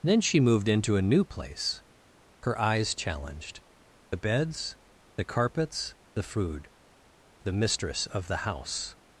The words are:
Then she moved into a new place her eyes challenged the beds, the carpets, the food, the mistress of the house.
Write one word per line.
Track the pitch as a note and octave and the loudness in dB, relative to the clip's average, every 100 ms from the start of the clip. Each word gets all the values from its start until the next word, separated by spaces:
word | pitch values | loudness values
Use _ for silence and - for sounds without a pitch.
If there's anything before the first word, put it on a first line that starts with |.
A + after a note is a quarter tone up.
Then | D#3 A3+ | 4 4
she | - E3 | 4 6
moved | B2 A2 G#2 | 6 6 4
into | G#2+ G#2 | 2 4
a | G2+ | 2
new | F#2+ D#3 | 4 4
place | G3 - C#2 - - - - - - - - _ | 2 -6 -12 -6 -6 -6 -14 -20 -20 -20 -20 _
her | B2 A#2 | -4 2
eyes | G#2+ A2 A2 | 2 2 0
challenged | - - D2 C#2+ D2 - - _ - - - - | -2 -4 -4 -8 -10 -14 -16 _ -20 -20 -20 -10
the | F#2+ | -4
beds, | G#2+ A#2+ D#3+ D3+ - - - - - | 0 0 0 -4 -10 -12 -20 -20 -12
the | - | -8
carpets, | - - A#2+ - D#3+ - - - - | -2 0 0 0 -4 -4 -10 -14 -8
the | - | -6
food, | - A2 F2+ D2+ - _ - - - _ - - | -4 -2 -2 -4 -12 _ -20 -20 -20 _ -20 -8
the | G2 | -4
mistress | G2 A2 - D#2+ - - | 0 0 0 -4 -6 -6
of | G#2 F2 | -6 -4
the | F2+ | -4
house. | - D#2 C#2 - - - _ _ | -4 -6 -8 -8 -10 -14 _ _